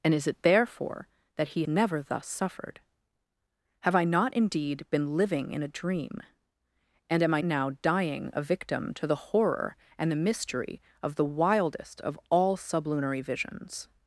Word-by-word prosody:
And 160 -1 +5
is 150 -2 0
it - - -2
therefore 210 +8 +3 0.3
that 155 -2 -1
he 160 +1 -1
never 160 -1 +2
thus 140 - -5
suffered? 190 -1 -5 1.0
Have 180 0 +3
I 180 -2 +6
not 175 +9 +3
indeed 160 - 0
been 145 -1 0
living 170 -7 +1
in 150 - -4
a - - -3
dream? 170 +1 -5 0.9
And 165 +1 +3
am 165 -1 +4
I 150 - +2
now 140 -5 +1
dying 165 -3 0
a 150 - -1
victim 175 +5 -2
to - - -4
the 155 -1 +2
horror 215 +9 +1 0.2
and 160 +1 0
the - - 0
mystery 160 - -2 0.2
of 150 -1 -3
the 150 - +2
wildest 165 +3 +1
of 150 -1 -5
all 185 +3 +5
sublunary 150 -6 -2
visions? - - -6
160 Hz, 160 wpm, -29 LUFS, 150-180 Hz, 1.0 s, I